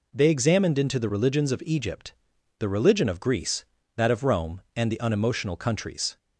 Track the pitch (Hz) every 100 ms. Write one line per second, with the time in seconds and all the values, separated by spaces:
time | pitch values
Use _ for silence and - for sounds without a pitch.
0 | _ 110 151 147 131 190 185 139 143 131
1 | 110 101 127 143 143 127 160 160 98 73
2 | - _ _ _ _ _ 104 101 147 208
3 | 113 90 131 110 - - _ _ _ -
4 | 117 117 135 98 80 87 _ - 117 107
5 | 117 104 117 117 101 85 120 107 - -
6 | - - _